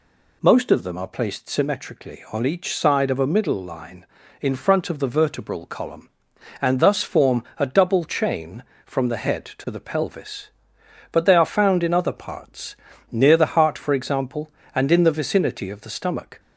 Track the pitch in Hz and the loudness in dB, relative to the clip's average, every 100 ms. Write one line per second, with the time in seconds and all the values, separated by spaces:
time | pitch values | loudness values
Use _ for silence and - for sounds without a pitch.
0 | _ _ _ _ 160 247 - 147 90 87 | _ _ _ _ 4 4 4 0 0 -6
1 | 95 - 110 - - - 143 131 - 110 | -8 -4 -4 -6 -6 -4 -2 -4 -10 -14
2 | - 73 - 110 127 175 - - 156 143 | -14 -16 -8 -4 -2 -4 -8 -2 0 0
3 | 135 131 135 190 185 104 92 82 82 90 | 0 0 0 0 0 -4 -6 -12 -14 -18
4 | _ _ - _ 143 131 - 190 - 147 | _ _ -20 _ -4 -2 2 2 0 -4
5 | 135 139 156 - 107 90 82 - 80 73 | -2 0 0 -2 -8 -8 -8 -10 -10 -10
6 | - _ _ _ - - 131 131 170 202 | -20 _ _ _ -20 -2 0 4 2 2
7 | - 165 135 123 - - 139 - 185 185 | 0 2 2 2 -4 -6 2 2 4 0
8 | 160 - 208 95 80 101 - _ _ - | -2 -4 -4 -4 -8 -14 -18 _ _ -2
9 | 123 113 - 87 - - - 107 - 156 | -2 -2 -2 -4 -6 -12 -10 -10 -8 -6
10 | 110 - - - - _ _ _ _ - | -6 -8 -16 -16 -18 _ _ _ _ -20
11 | - 165 180 175 156 - 202 185 165 175 | -4 0 4 4 4 2 2 2 2 0
12 | 170 - - 78 - - - - - - | -2 -6 -12 -12 -14 -18 -18 -18 -20 -20
13 | _ 117 135 165 151 165 156 - - 139 | _ 2 4 6 4 4 2 0 -2 -2
14 | - 139 135 151 156 _ _ - 139 170 | 0 -4 -4 -8 -10 _ _ -2 2 4
15 | 170 151 143 196 147 - 95 104 117 - | 4 2 0 0 0 -4 -8 -8 -12 -6
16 | 185 160 - - _ | -4 -6 -10 -20 _